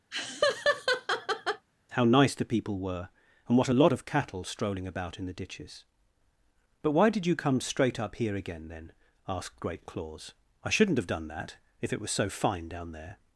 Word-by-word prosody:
How 125 - +2
nice 130 +2 +7
the - - -3
people 105 -3 -2
were, 90 -1 -6 0.4
and 120 +1 +6
what 130 +1 +3
a 125 - +4
lot 125 - +7
of 125 - -3
cattle 115 - -2
strolling 100 -4 -4
about 90 -2 -8
in 95 - -7
the 90 - -8
ditches."" 95 0 -13 1.0
But 150 - +2
why 210 +9 +7
did 215 -5 -3
you 175 - +4
come 135 -5 +1
straight 130 -1 +1
up 105 -2 -6
here 110 -4 -2
again 85 -4 -9
then?" 80 0 -15 0.3
asked - - -7
Great - - -8
Claus." 80 0 -11 0.3
I - - -4
shouldn't 200 -9 +5
have - - -2
done 80 -2 -5
that, 75 - -10 0.2
if - - -4
it - - -2
was - - -5
so - - +1
fine 85 -2 -2
down 85 0 -11
there." 80 -1 -15
100 Hz, 185 wpm, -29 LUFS, 85-130 Hz, 1.0 s, nice